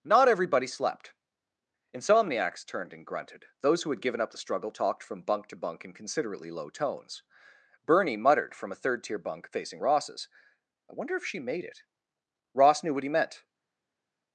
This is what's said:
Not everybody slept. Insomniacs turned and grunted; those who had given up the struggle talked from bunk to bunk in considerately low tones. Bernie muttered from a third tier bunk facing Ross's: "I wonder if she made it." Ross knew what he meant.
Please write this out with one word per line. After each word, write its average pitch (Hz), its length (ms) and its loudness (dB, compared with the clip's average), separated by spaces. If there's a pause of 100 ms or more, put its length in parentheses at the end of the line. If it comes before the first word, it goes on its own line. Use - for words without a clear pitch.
Not 226 240 8
everybody 175 380 4
slept. - 480 -4 (800)
Insomniacs 127 720 2
turned 90 260 -10
and 80 140 -18
grunted; - 400 -12 (160)
those 143 220 2
who 156 80 -4
had 107 100 -6
given 117 180 -4
up 110 120 -4
the 90 60 -18
struggle 98 340 -6
talked - 340 -2
from 90 200 -14
bunk 104 240 -4
to 107 100 -16
bunk 82 260 -10
in 92 80 -18
considerately 98 580 -8
low 80 200 -10
tones. - 520 -8 (600)
Bernie 160 320 4
muttered 113 380 4
from 98 180 -10
a - 80 -12
third 123 240 -4
tier - 140 -6
bunk 85 340 -10
facing 87 300 -8
Ross's: 135 500 -2 (580)
"I - 60 -20
wonder 247 220 -6
if 359 100 -6
she - 140 -6
made 139 260 -6
it." - 160 -16 (720)
Ross 139 300 8
knew 165 100 -2
what 135 120 -2
he 139 40 -4
meant. - 380 -2 (880)